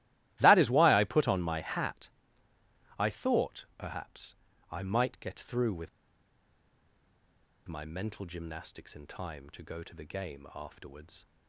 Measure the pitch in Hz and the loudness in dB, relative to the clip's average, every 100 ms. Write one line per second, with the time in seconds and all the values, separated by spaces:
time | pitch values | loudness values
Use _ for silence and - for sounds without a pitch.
0 | _ _ _ _ 135 196 120 131 160 104 | _ _ _ _ 8 8 6 6 8 8
1 | 107 - - 95 85 80 - 180 131 - | 6 2 2 0 0 -4 -4 -4 -4 -8
2 | - _ _ _ _ _ _ _ _ - | -20 _ _ _ _ _ _ _ _ -2
3 | 107 - 254 220 80 - - - 85 87 | -2 0 2 2 2 -6 -20 -12 -8 -8
4 | - - - - _ _ _ 87 95 113 | -10 -14 -16 -18 _ _ _ -8 -2 0
5 | 123 - 95 - - 120 120 87 82 _ | 0 -2 -10 -10 -6 -2 -2 -2 -8 _
6 | _ _ _ _ _ _ _ _ _ _ | _ _ _ _ _ _ _ _ _ _
7 | _ _ _ _ _ _ - 78 76 85 | _ _ _ _ _ _ -10 -10 -8 -6
8 | 107 - 90 85 82 80 - - - 78 | -6 -8 -10 -8 -8 -10 -12 -16 -16 -16
9 | 71 - 87 76 71 - 76 82 85 82 | -14 -10 -10 -10 -14 -18 -12 -12 -12 -14
10 | 76 95 90 71 69 76 73 - 71 71 | -10 -8 -8 -12 -14 -14 -14 -14 -18 -16
11 | 80 - - _ | -16 -20 -20 _